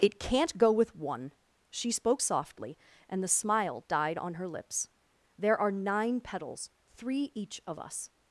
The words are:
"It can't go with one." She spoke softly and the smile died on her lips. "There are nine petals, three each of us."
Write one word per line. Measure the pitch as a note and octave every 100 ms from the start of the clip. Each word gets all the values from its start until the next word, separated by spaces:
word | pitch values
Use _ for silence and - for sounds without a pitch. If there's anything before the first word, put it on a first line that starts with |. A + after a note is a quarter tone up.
"It | G3+ -
can't | - B3+ E4 F#3
go | A3+
with | A3 A3+
one." | D#3+ D3 B2 C3 _ _ _ _
She | - A#3+
spoke | A3 A3+ C#4
softly | - D#3 D3+ - C3 D#3 - - -
and | F#3+
the | F#3
smile | - G#3+ A3 F#3 A#2+ -
died | D#3 D3+ E3
on | F3+
her | E3 F#3
lips. | D#3 - - - _ _ _ _ -
"There | G#3 -
are | G#3
nine | G3 G3 G3+ A3+ B3
petals, | - F#3+ D3 A#2+ - _ _
three | - A#3 C4+ C#4+
each | A3 G3+ - -
of | D#3+
us." | - - - _ _